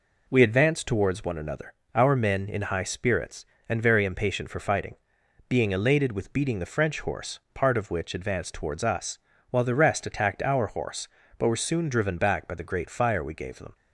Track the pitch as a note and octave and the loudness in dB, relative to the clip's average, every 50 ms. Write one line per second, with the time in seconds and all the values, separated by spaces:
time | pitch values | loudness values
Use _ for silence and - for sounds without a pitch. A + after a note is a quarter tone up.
0 | _ _ _ _ _ _ C3+ C3 A#2+ G#2+ A2 C3 D3 D#3+ E3 - - - B2 G#2+ | _ _ _ _ _ _ 6 6 6 8 8 4 4 4 2 -2 -4 -2 0 2
1 | G2+ F#2+ F2+ F#2+ - F2 E2+ D#2 D2+ D2+ C#2+ - - - _ _ _ _ _ A2+ | 2 0 0 -2 -6 -6 -6 -6 -6 -8 -8 -8 -10 -18 _ _ _ _ _ 4
2 | B2 C#3 C#3 B2+ A2 G2+ G2 F#2+ G2 G2 G2+ G#2 G2+ - G2 F#2 F#2 - - - | 4 4 4 4 2 2 2 0 -2 -4 -4 -4 -4 -2 -2 -4 -4 -6 -8 -2
3 | - B2 A2 E2 A#1 - - - - _ _ _ _ - A2+ A2+ A2 A#2 A2+ G#2+ | 0 2 2 2 0 -4 -12 -20 -20 _ _ _ _ -4 -4 2 4 4 4 4
4 | G2+ F#2+ F2+ - A2 G2 - - - - - F2+ - - G2+ F#2+ - - - _ | 4 0 -2 -2 -2 -2 -2 -4 -8 -8 -8 -6 -2 0 0 0 -2 -6 -14 _
5 | _ _ _ _ _ _ _ - _ _ B2+ B2 A2+ G2+ F#2+ F#2 G#2 B2+ C#3+ D3 | _ _ _ _ _ _ _ -20 _ _ 2 2 2 2 2 2 2 4 4 4
6 | C#3 B2+ G#2 G2 F#2 - _ C3+ C#3+ C3+ A2+ F#2+ F2 - - - D3+ D#3+ - - | 2 0 -2 -4 -8 -4 _ -2 0 0 -2 -2 -4 -4 0 0 0 0 0 -4
7 | - E2 C2+ G#1 - - - - _ _ _ - C3+ C3+ A#2+ A2 F#2+ - F#2 E2 | -6 -6 -6 -6 -8 -12 -14 -14 _ _ _ 0 2 2 2 2 -2 -2 -4 -4
8 | E2 - - F2+ F#2 G#2+ G2 F2+ E2 - - - - D#2 D2 F2 A#2 A2+ F#2+ E2+ | -4 -4 -8 -6 -4 -4 -4 -4 -6 -8 -10 -8 -6 -6 -4 -2 -2 -2 -2 -2
9 | - - - _ _ _ _ _ _ _ - B2 A#2+ B2+ A#2+ C3+ D#3+ C#3 - - | -6 -8 -10 _ _ _ _ _ _ _ -2 0 0 0 2 4 4 4 2 0
10 | - G2+ - - G#2 G2+ - - - C3+ C#3 C3 A2 G2 - - C#2 - - - | -8 -8 -4 0 -2 -2 0 0 -2 0 2 0 0 -2 -2 -6 -6 -6 -8 -10
11 | - _ _ _ _ _ - _ A#2+ A#2 A#2 - - - E3 E3+ E3+ D#3 B2 A#2 | -12 _ _ _ _ _ -4 _ 2 2 2 0 -2 -2 0 0 0 0 0 0
12 | G2+ G2+ F2 E2+ G#2 G2+ F#2+ D#2+ - - F2 E2 E2+ - F#2+ F2+ E2 - - - | 0 0 0 0 0 0 0 0 -4 -8 -10 -10 -6 -4 -4 -4 -4 -6 -2 0
13 | A#2+ A#2+ G#2+ F2 C#2+ C#2+ D#2+ - C2+ C2 - - - - - _ _ _ | 0 0 2 0 -2 -6 -8 -8 -10 -10 -10 -14 -16 -18 -18 _ _ _